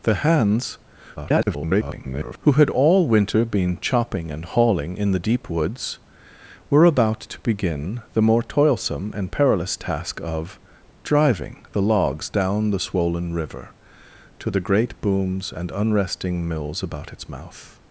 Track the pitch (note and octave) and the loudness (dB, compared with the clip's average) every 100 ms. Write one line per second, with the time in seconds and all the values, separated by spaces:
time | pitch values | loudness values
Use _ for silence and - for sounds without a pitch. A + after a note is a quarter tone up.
0 | - G2 D3+ E3 G#2 A2 - - - - | 0 0 2 2 4 2 -2 -12 -20 -20
1 | - - C#2+ D3+ - D2 D#2+ F#2+ C#3 - | -16 -12 0 0 0 -2 0 0 0 -8
2 | C2 C2+ - - - C3 D3 - D3 F#3+ | -6 -6 -6 0 2 4 4 4 2 4
3 | D3+ A2 G2+ A2+ A#2 G#2 F2+ F2 - B2 | 4 2 4 0 2 0 0 -2 -2 -2
4 | A#2 F#2+ E2 D2+ F2 - A#2+ F2+ D2+ F#2 | 0 -4 -6 -8 -2 2 2 2 -2 -2
5 | G#2 F#2 G2 B2 - E2 D#2+ B2 - - | 0 0 0 -2 -2 -2 -2 -4 -10 -12
6 | - - - - - - - C#3+ E3+ C3+ | -18 -20 -20 -20 -20 -20 2 6 6 6
7 | A2 A2 - - - G#2 F2+ D2+ D#2 A#2+ | 2 0 -8 -6 -2 0 0 -2 -4 -6
8 | - A2+ A2 A#2 - - D3+ A#2+ - D2 | -4 2 4 4 2 2 2 2 -2 -4
9 | G2+ - F2+ - C#3+ G2+ F2 - - D2+ | -6 -6 -6 2 2 2 -2 -6 -4 -4
10 | E2 - E2 D#2+ E2 - - - - - | -6 -8 -4 -4 -6 -12 -20 -20 -20 -18
11 | - D3 D3+ F2+ A#1 - - G#2 G2+ G#2+ | 0 2 2 0 -6 -12 -6 -2 2 2
12 | D#2 D#2 - G#2 F#2+ G#2 G#2+ G2 - F#2 | 2 -2 -4 -2 0 0 0 -2 -2 0
13 | E2+ E2+ F2 E2+ D2+ B1+ - - - - | 0 0 -2 -4 -6 -8 -14 -20 -20 -20
14 | - - - - A2 F#2+ F2+ G2+ B2 - | -20 -20 -20 -8 -2 -2 2 2 2 -2
15 | G#2 G2 F#2+ F#2 - E2+ F2 E2 A2 G#2 | 0 0 0 -4 -6 -8 -6 -2 0 0
16 | F2+ - F#2 F2 E2+ D#2+ D2 D#2+ F2 D2 | 0 -4 -4 -2 -2 -2 -4 -6 -6 -6
17 | - - - C#2 E2 - - - - | -10 -14 -12 -12 -12 -16 -20 -20 -20